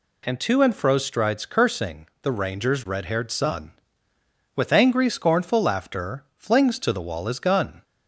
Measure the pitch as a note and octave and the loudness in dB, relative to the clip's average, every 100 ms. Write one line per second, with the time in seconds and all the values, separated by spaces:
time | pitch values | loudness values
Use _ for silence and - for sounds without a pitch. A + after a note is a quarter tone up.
0 | _ _ - B2+ - C4 C4+ G#3+ C#3 C3+ | _ _ -6 -4 0 4 4 2 2 2
1 | - - G#2+ G#2+ - - A#3+ - F#2 D#2 | 0 -2 0 -2 -2 2 2 0 -8 -8
2 | D#2 _ C#3+ A2+ F#2+ G2 A#2+ C#3 F#2 F#2+ | -20 _ -6 -2 -4 -2 -2 -2 -4 -6
3 | G2 A2+ A#2 - D3 E2 D#2 _ _ _ | -4 -4 -4 -4 -4 -4 -12 _ _ _
4 | _ _ _ _ _ - B2 D#3+ B3+ B3 | _ _ _ _ _ -6 2 4 4 4
5 | B3+ - E3+ E3 F3+ A#3 E3 G2 - F#2+ | 0 0 2 2 2 0 2 -2 -6 -8
6 | F2+ C3 _ _ - A#3+ C4+ - - F#2+ | -6 -8 _ _ 2 4 4 0 -2 -2
7 | E2+ E2 G2 B2 F3+ F#3+ G#2 - _ _ | -4 -4 -4 -2 0 0 -2 -8 _ _